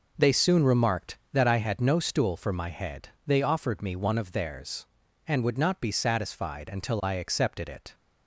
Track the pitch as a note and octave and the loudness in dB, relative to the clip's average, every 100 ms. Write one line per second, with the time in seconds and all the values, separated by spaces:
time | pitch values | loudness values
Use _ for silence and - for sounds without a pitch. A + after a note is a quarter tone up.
0 | _ - C#3+ C3 - F3 C3+ B2 A#2 F2+ | _ 2 2 4 4 6 6 6 4 2
1 | - - _ C#3 B2 A#2 A2 G2 B2 E3 | -4 -18 _ 2 4 2 0 0 2 2
2 | - - A2 E2+ A2 F2+ E2+ D#2 F2+ C#2 | 0 0 0 0 -2 -2 -4 -6 -8 -8
3 | - _ - C#3 C3+ D#3 C#3 G#2+ G2+ F#2 | -16 _ 0 0 2 0 -2 -2 -4 -2
4 | G2+ A2 F#2 G#2+ D#2+ C2+ C2+ - - _ | 0 0 -2 -4 -4 -8 -10 -12 -14 _
5 | _ _ - D3 A#2+ A#2 D#3+ F#3+ A2+ - | _ _ -2 0 0 0 0 0 -2 0
6 | B2 A2+ G2+ - E2+ D2 D2+ G2 - A2 | 0 0 -2 -6 -6 -6 -8 -8 -4 -2
7 | F#2+ F#2+ E2+ - B2 - E2+ C2+ - _ | -2 -4 -4 -2 -2 -2 -10 -10 -18 _
8 | _ _ | _ _